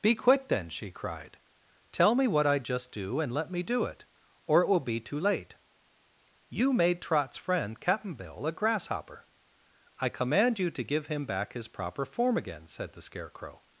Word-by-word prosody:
"Be 220 +3 +6
quick, 265 +4 +5
then!" 85 -5 0
she - - -6
cried. - - -9 0.5
"Tell 220 - +5
me 265 0 +4
what 150 -8 +3
I 145 0 +5
just 125 -1 -3
do 100 +6 -3
and 150 -6 -1
let 150 +6 -2
me 175 -1 -1
do 240 +7 0
it, - - -10 0.4
or - - +7
it - - +1
will 195 -3 +5
be 115 -6 -2
too 130 +6 -6
late." 200 +5 0 0.9
"You 265 +3 +2
made 175 -5 +3
Trot's 145 -5 +1
friend, 165 - -1
Cap'n 190 -1 0
Bill, 125 +2 -8
a - - +1
grasshopper. 215 +3 -2 0.7
I - - +1
command 205 - +3
you 180 -3 0
to 125 - -4
give 150 +6 -1
him 150 -2 -3
back 100 -3 -3
his 120 -2 -5
proper 95 +7 -5
form 240 - +1
again," 80 - -7
said - - -8
the - - -16
Scarecrow. - - -9
160 Hz, 190 wpm, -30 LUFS, 125-210 Hz, 0.9 s, or